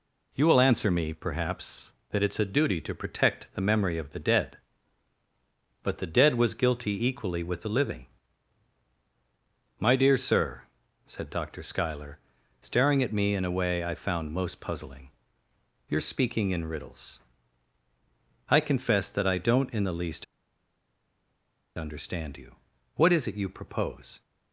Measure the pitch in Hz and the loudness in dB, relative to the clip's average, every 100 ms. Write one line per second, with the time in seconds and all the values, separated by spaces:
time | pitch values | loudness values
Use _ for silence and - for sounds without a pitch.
0 | _ _ _ - 160 135 131 117 107 87 | _ _ _ 0 6 8 6 4 2 2
1 | 80 80 87 76 82 90 - - - _ | 0 -4 -4 -2 -2 -4 -8 -12 -16 _
2 | _ 104 101 - 101 101 151 87 - 87 | _ 0 0 0 0 2 2 0 -2 -8
3 | 82 - 120 - - - 98 107 95 82 | -8 0 0 0 -10 -2 2 2 2 -2
4 | 76 - 78 113 73 - _ _ _ _ | -6 -4 0 0 0 -12 _ _ _ _
5 | _ _ _ _ _ _ _ _ 101 95 | _ _ _ _ _ _ _ _ -6 -4
6 | 85 98 147 120 117 - 123 120 107 98 | 0 4 4 4 0 2 0 0 -2 -2
7 | 120 127 95 87 87 87 107 117 123 65 | -2 -2 -4 -4 -4 -4 -2 -2 -2 -6
8 | - _ _ _ _ _ _ _ _ _ | -14 _ _ _ _ _ _ _ _ _
9 | _ _ _ _ _ _ _ _ 110 127 | _ _ _ _ _ _ _ _ 2 4
10 | 135 131 - 104 76 65 - _ _ _ | 4 4 4 2 2 -6 -20 _ _ _
11 | - - 76 87 82 - - - 82 73 | -16 -10 -6 -6 -6 -10 -6 -2 -2 -4
12 | 73 73 _ _ _ _ - 117 143 143 | -10 -16 _ _ _ _ -2 2 2 2
13 | 120 104 101 101 90 90 90 87 85 87 | 0 0 0 0 0 0 0 0 -2 -4
14 | - 87 78 87 90 - - 80 67 65 | -2 -2 -2 -2 -4 -4 -6 -6 -8 -14
15 | 67 _ _ _ _ _ _ _ _ 151 | -18 _ _ _ _ _ _ _ _ -2
16 | - - 123 - 98 90 80 80 62 - | -2 0 0 2 0 0 -2 -6 -8 -14
17 | - - _ _ _ _ _ _ _ _ | -16 -16 _ _ _ _ _ _ _ _
18 | _ _ _ _ - 147 - 135 - 104 | _ _ _ _ 2 2 2 -2 2 2
19 | - - 95 92 113 127 135 110 95 85 | 2 -2 0 0 2 2 0 -2 -2 -2
20 | 87 78 - _ _ _ _ _ _ _ | -4 -6 -12 _ _ _ _ _ _ _
21 | _ _ _ _ _ _ _ 85 78 73 | _ _ _ _ _ _ _ -8 -6 -8
22 | - 87 78 71 65 - _ _ _ - | -6 -6 -6 -10 -18 -20 _ _ _ 2
23 | 170 170 120 98 95 - 101 - 85 64 | 4 4 0 -4 -4 -6 -6 -2 -2 -4
24 | - - _ _ _ | -16 -16 _ _ _